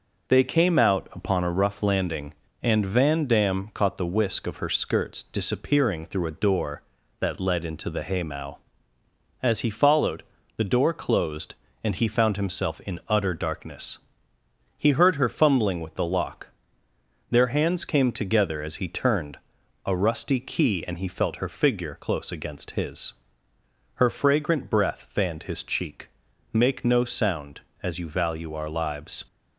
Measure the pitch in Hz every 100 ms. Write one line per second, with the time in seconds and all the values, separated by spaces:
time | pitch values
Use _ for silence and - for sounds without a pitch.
0 | _ _ _ 131 131 160 180 160 110 95
1 | - - - 92 87 87 101 - 101 98
2 | 90 80 73 - _ _ 120 110 98 110
3 | 143 160 139 110 101 95 101 - 98 -
4 | 87 98 98 - 90 80 85 - - 110
5 | - - - 104 - 101 - 143 123 82
6 | 80 95 85 80 104 95 73 73 _ _
7 | _ _ 90 76 95 90 82 80 - 80
8 | 71 92 82 71 69 71 _ _ _ _
9 | _ _ _ _ 127 113 117 - 143 151
10 | 101 80 - _ _ - 101 123 147 165
11 | - 107 82 76 - - _ _ 110 95
12 | 113 - 110 101 101 - 87 - - 87
13 | - 107 98 82 82 78 82 71 - -
14 | _ _ _ _ _ _ _ _ 147 135
15 | 185 143 120 - 151 135 104 87 80 -
16 | 85 90 73 - - _ _ _ _ _
17 | _ _ _ 120 123 143 160 180 - 147
18 | 131 - 98 107 90 78 76 - 90 -
19 | 127 101 73 76 _ _ _ _ - 92
20 | 104 123 - 131 - - 139 92 87 85
21 | 92 - 92 - 90 - 147 101 80 73
22 | - 92 - 82 80 73 - - 78 69
23 | - - _ _ _ _ _ _ _ -
24 | 123 - 139 151 147 156 - 107 90 -
25 | - - 92 78 - 85 - - 82 -
26 | - _ _ _ _ 110 123 131 123 123
27 | 123 - 107 80 71 73 _ _ 92 82
28 | 85 85 85 82 80 78 78 80 78 73
29 | 76 - - _ _